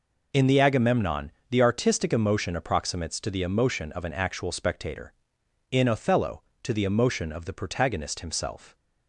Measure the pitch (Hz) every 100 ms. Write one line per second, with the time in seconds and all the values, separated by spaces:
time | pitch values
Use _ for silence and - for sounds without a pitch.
0 | _ _ _ 139 131 139 139 135 117 123
1 | 92 76 73 _ _ 123 120 - 226 214
2 | 180 127 104 104 - 85 - 90 - 92
3 | 80 - 113 95 90 101 127 - 78 90
4 | 85 73 92 - 90 - 90 - 82 -
5 | - _ _ _ _ _ _ 131 127 110
6 | - 175 76 55 _ _ - 107 98 104
7 | 123 - 82 78 82 - 95 - 131 95
8 | 71 - 85 - 65 - - _ _ _